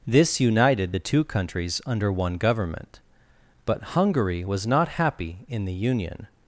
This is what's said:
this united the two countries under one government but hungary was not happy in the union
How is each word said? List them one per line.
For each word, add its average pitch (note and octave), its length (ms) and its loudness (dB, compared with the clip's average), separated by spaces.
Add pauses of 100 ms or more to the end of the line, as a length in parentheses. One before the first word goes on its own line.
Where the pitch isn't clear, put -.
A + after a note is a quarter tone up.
this C#3 320 4
united A2+ 560 4
the F#2+ 80 -2
two D3+ 240 0
countries F2 600 -4
under G#2 260 0
one F2+ 240 -2
government G#2+ 640 -2 (640)
but - 180 -2
hungary A#2 640 0
was G2 240 -2
not C#3+ 320 0
happy F#2 500 -4
in G#2+ 180 -4
the F#2 80 -4
union G#2 520 -2 (220)